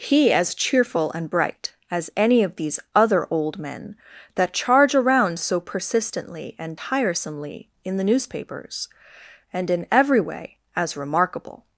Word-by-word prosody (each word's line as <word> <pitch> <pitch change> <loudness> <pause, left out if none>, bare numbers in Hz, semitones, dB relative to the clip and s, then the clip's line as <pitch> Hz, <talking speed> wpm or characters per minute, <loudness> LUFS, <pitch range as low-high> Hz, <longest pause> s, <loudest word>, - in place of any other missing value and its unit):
He 285 -3 +4
as 175 0 +1
cheerful 240 - +1
and 165 -1 -7
bright 170 0 -2 0.2
as 175 -2 -2
any 230 +3 +5
of 185 -3 -2
these 155 -4 -1 0.2
other 210 -4 +4
old 155 -1 -3
men 160 +8 -11 0.4
that 185 -1 0
charge 265 +8 +4
around 255 -10 +3
so 180 +2 +1
persistently 195 -1 -4
and 160 0 -10
tiresomely 170 - -4
in 190 +1 -5
the 190 - -2
newspapers, 245 +4 -2 0.7
and 180 0 -5
in 175 -1 -1
every 270 -2 +5
way - - -10 0.2
as 175 -2 -1
remarkable. 150 +6 -3
185 Hz, 145 wpm, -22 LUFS, 165-235 Hz, 0.7 s, any